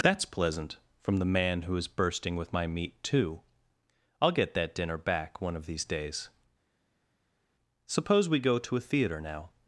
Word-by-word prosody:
"That's 185 Hz, +2 st, +6 dB
pleasant, 80 Hz, -, -2 dB, 0.2 s
from 100 Hz, -1 st, +1 dB
the 90 Hz, -, +1 dB
man 90 Hz, -1 st, +2 dB
who 90 Hz, +1 st, -2 dB
is 85 Hz, -1 st, -2 dB
bursting 90 Hz, -1 st, 0 dB
with 85 Hz, 0 st, -6 dB
my 85 Hz, -2 st, 0 dB
meat, 85 Hz, +1 st, -5 dB
too. 125 Hz, -, +1 dB, 0.8 s
I'll -, -, +7 dB
get -, -, +1 dB
that -, -, 0 dB
dinner 85 Hz, -3 st, -2 dB
back 80 Hz, +1 st, -2 dB
one 85 Hz, -3 st, -3 dB
of 80 Hz, -, -10 dB
these 80 Hz, 0 st, -3 dB
days. 75 Hz, 0 st, -4 dB, 1.6 s
Suppose 205 Hz, +5 st, +4 dB
we 155 Hz, -3 st, +4 dB
go 125 Hz, -2 st, +3 dB
to 125 Hz, -, -3 dB
a 125 Hz, -, +1 dB
theatre 125 Hz, -, +1 dB
now." 75 Hz, +2 st, -9 dB
90 Hz, 175 wpm, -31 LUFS, 80-120 Hz, 1.6 s, I'll